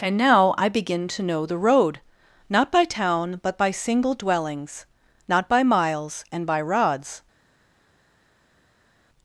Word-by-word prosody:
And 190 +1 -1
now 230 -6 +5
I 195 - +2
begin 180 -5 -3
to 205 - -6
know 165 -4 -3
the 175 +1 -5
road, 245 +7 +3 0.5
not - - +2
by 350 -1 +5
town, 180 - -3
but 185 0 -4
by 200 -1 +1
single 245 +6 -1
dwellings; 160 - -4 0.4
not 180 +1 0
by 245 +1 +4
miles, 160 -11 0
and 170 +1 -7
by 155 -1 -1
rods. 155 - -2
185 Hz, 135 wpm, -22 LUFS, 170-225 Hz, 0.5 s, now